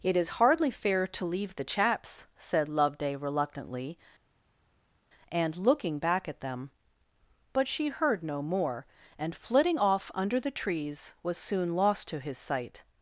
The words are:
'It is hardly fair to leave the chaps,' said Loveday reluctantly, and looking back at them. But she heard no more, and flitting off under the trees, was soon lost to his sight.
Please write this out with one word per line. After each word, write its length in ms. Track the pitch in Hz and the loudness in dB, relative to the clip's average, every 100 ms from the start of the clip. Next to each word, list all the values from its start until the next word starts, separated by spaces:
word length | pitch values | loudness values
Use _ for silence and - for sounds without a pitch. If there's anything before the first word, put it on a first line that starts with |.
'It 140 | 180 180 | 2 2
is 220 | 170 - | 0 4
hardly 320 | 240 330 302 | 4 6 0
fair 340 | - 208 190 | 0 0 0
to 200 | 185 - | 0 -4
leave 300 | 175 185 202 | -4 -4 -4
the 80 | - | -6
chaps,' 640 | 135 - 214 220 - - - | -4 0 2 0 -6 -14 -16
said 320 | _ - 170 151 | _ 0 0 2
Loveday 480 | 151 147 147 147 | 2 2 2 -4
reluctantly, 840 | 139 143 147 147 147 85 127 131 170 - _ _ _ _ _ _ _ _ _ _ _ _ | -2 -2 0 -2 -4 -8 -8 -8 -12 -20 _ _ _ _ _ _ _ _ _ _ _ _
and 280 | 170 160 165 | -2 0 2
looking 420 | 202 302 185 147 | 2 4 0 0
back 300 | 160 180 - | 0 0 -2
at 120 | - | -8
them. 280 | 135 127 135 _ _ _ _ _ _ _ _ | -6 -6 -10 _ _ _ _ _ _ _ _
But 160 | 262 269 | -2 -2
she 220 | - 302 | -2 -4
heard 340 | - 302 196 | 0 0 0
no 180 | 160 143 | -2 -4
more, 440 | 151 190 151 120 - _ - - | -2 0 0 -2 -10 _ -20 -6
and 180 | 160 | -6
flitting 420 | 165 - 247 330 | -6 4 4 4
off 360 | 320 202 190 - | 4 4 2 0
under 260 | - 196 247 | -2 0 0
the 120 | 269 | -2
trees, 640 | - - 165 147 147 - - | -4 -2 -2 -4 -6 -12 -6
was 140 | 175 170 | -4 -4
soon 380 | - 196 175 | -2 0 2
lost 340 | 170 202 202 - | 4 4 2 -4
to 100 | 151 | -6
his 180 | 139 131 | -6 -8
sight. 460 | - 135 120 - _ _ | -2 -2 -4 -14 _ _